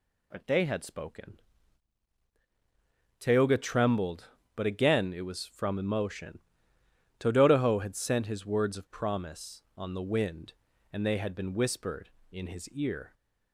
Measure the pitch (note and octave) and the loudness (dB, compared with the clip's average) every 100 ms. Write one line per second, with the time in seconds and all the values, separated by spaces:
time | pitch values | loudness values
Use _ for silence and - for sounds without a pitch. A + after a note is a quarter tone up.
0 | _ _ _ - - D3+ E3 F#2 - - | _ _ _ -16 0 0 2 -4 -6 -10
1 | D#2 - - - _ _ _ _ _ _ | -10 -12 -18 -20 _ _ _ _ _ _
2 | _ _ _ _ _ _ _ _ _ _ | _ _ _ _ _ _ _ _ _ _
3 | _ _ - B2 C3+ C3 - B2+ A#2+ A2+ | _ _ 4 6 6 4 2 2 4 4
4 | F2+ E2+ - _ _ - G#2+ G2+ C3+ D3 | 0 -4 -16 _ _ -4 -4 2 4 4
5 | F#2+ F2 F#2 F2+ - - G#2 G2 G2 G#2+ | 0 -4 -8 -8 -12 -4 -2 0 0 0
6 | G#2 - D#2+ - _ _ _ _ _ _ | -2 -6 -14 -18 _ _ _ _ _ _
7 | _ _ A#2+ A#2 C#3+ C#3+ B2 G#2 G2+ - | _ _ 2 6 8 8 6 2 -2 -6
8 | - A#2+ G#2+ G#2 G2+ G#2 G#2 G2 - - | -2 -2 -2 -8 -2 0 0 -4 -14 -4
9 | A2 G2+ F2 D#2 - - _ - F#2 F#2 | -2 -2 -6 -12 -16 -18 _ -10 -8 -6
10 | F#2+ A2 G2+ E2 - _ _ _ _ G#2 | -2 0 -2 -6 -18 _ _ _ _ -4
11 | G#2 G#2+ G2+ F2+ F#2+ F#2+ B2 - F#2+ D2 | -2 -2 -4 -6 -4 0 -2 -2 -8 -8
12 | - _ _ F#2 F2 F2+ - C#3 C#3+ D#2 | -14 _ _ -10 -10 -10 -10 -4 -4 -4
13 | - _ _ _ _ | -10 _ _ _ _